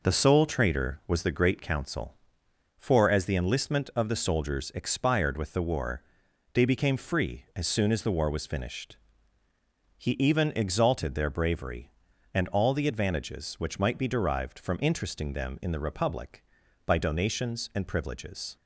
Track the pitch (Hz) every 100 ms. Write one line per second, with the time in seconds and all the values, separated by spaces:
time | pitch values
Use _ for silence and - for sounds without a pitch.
0 | - - 135 147 156 - 104 69 64 71
1 | - 85 90 78 90 - - 76 67 -
2 | 58 _ _ _ _ _ _ _ - 127
3 | 104 101 90 92 87 131 - 143 135 -
4 | 110 113 - 80 73 69 - 85 - -
5 | 127 120 73 71 76 92 85 78 60 62
6 | _ _ _ _ _ - 123 131 143 131
7 | - 170 82 62 - - 82 - 104 110
8 | 113 85 78 76 - 78 60 - - -
9 | _ _ _ _ _ _ _ _ _ _
10 | - - 135 156 151 - 98 92 117 131
11 | 76 71 73 67 82 85 65 60 - _
12 | _ _ _ 98 90 101 117 135 143 113
13 | 98 80 65 67 - - 82 - 98 -
14 | 131 123 87 67 65 - - 87 151 170
15 | - - 73 69 65 67 90 78 73 -
16 | 165 71 64 - _ _ _ _ - 85
17 | 85 78 104 - 123 117 - 101 92 87
18 | 71 62 - - - -